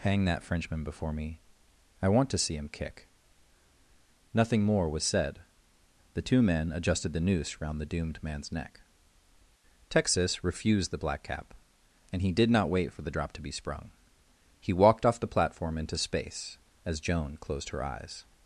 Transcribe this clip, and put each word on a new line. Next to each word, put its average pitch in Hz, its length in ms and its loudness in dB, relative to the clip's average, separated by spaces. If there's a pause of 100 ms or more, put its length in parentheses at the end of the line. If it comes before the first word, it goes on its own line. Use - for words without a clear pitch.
"Hang 98 240 4
that 87 160 2
Frenchman 80 420 -4
before 78 300 -6
me! 78 280 -6 (600)
I 95 80 2
want 127 220 4
to 101 60 -2
see - 180 -2
him 73 140 -8
kick." - 380 -12 (1300)
Nothing 113 300 4
more 101 260 4
was 78 140 -2
said. 73 380 0 (760)
The 139 80 -2
two 127 180 4
men 82 300 4
adjusted 82 420 0
the 82 80 -2
noose 87 400 0
round 76 220 -6
the 76 40 -4
doomed 82 360 -4
man's 76 280 -8
neck. - 300 -8 (1080)
Texas - 520 0
refused 95 500 0
the 80 60 -6
black 73 240 -4
cap. - 320 -10 (580)
And 92 120 -2
he 95 80 2
did 113 180 4
not 101 220 4
wait 90 220 0
for 78 100 -14
the 76 80 -6
drop 76 240 -4
to - 80 -12
be 69 100 -8
sprung. - 400 -10 (720)
He 101 120 -2
walked 101 320 6
off 117 140 4
the 107 80 -2
platform 82 500 -2
into 78 200 -6
space - 640 -6 (260)
as 80 160 -4
Joan 76 360 -2
closed - 340 -8
her 65 120 -6
eyes. - 440 -10 (180)